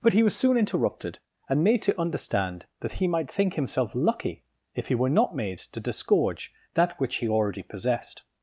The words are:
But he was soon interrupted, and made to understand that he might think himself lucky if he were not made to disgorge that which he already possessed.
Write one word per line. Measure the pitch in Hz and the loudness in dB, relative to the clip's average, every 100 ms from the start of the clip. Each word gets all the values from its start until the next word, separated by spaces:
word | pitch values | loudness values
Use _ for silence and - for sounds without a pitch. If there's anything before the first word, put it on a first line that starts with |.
But | 226 | 4
he | 190 | 4
was | 220 | 2
soon | - 262 247 | 2 2 2
interrupted, | 214 160 110 - 90 - _ _ - | 0 2 0 -2 -8 -8 _ _ -2
and | 139 | 2
made | 180 240 | 4 2
to | - - | 0 0
understand | 170 147 - 104 92 90 - _ | -2 -2 0 0 0 -6 -14 _
that | - | -6
he | - 185 | -2 0
might | 165 160 | 0 -2
think | - 196 | 0 0
himself | - 131 - 120 | 0 -2 0 -2
lucky | 123 175 226 - 76 _ _ _ | 0 0 0 -6 -8 _ _ _
if | - - | -8 -2
he | |
were | 120 131 | 0 2
not | 165 247 | 2 2
made | 156 104 92 | -2 -4 -6
to | - 117 | -8 -6
disgorge | 113 - - 196 110 87 - _ _ | -4 -4 2 2 2 -2 -10 _ _
that | - 175 - | 0 0 0
which | 127 - | -4 -2
he | 113 | 0
already | 110 104 95 | 2 0 -2
possessed. | - 98 117 113 - - _ _ | -8 -4 -2 -2 -4 -14 _ _